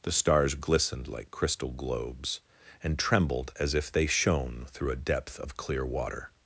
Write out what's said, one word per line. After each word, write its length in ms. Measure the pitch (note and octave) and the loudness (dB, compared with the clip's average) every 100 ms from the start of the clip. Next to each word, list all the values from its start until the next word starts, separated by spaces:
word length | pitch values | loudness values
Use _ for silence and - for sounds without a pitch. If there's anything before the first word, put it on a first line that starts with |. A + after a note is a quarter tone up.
The 80 | - | 2
stars 440 | - - D2+ C#2+ | 2 4 6 4
glistened 520 | C#2 C#2+ D#2+ - C2+ B1 | 0 2 4 2 -4 -8
like 220 | A1+ - | -8 -10
crystal 380 | - D2 - B1+ | -2 -2 0 -4
globes, 720 | B1+ C2 A#1+ A#1+ B1 - - _ _ - - | -4 -4 -2 -4 -6 -8 -8 _ _ -20 -6
and 140 | D#2+ D2+ | -2 0
trembled 540 | - A2 D#2 B1+ C2 - | 4 4 4 0 -4 -2
as 160 | D2 | 0
if 160 | D2 - | 0 2
they 160 | D#2+ D#2 | 2 2
shone 580 | - G#2 D#2 B1+ A#1+ B1 | 2 4 2 0 -8 -12
through 200 | - C#2 | -4 -4
a 40 | |
depth 440 | B1+ C2 C#2 - - | -2 -2 -2 -2 -10
of 180 | C#2 - | -10 -8
clear 280 | - C2+ | -4 -2
water. 460 | C2 B1+ A#1+ A#1 - _ | -2 -2 -4 -6 -12 _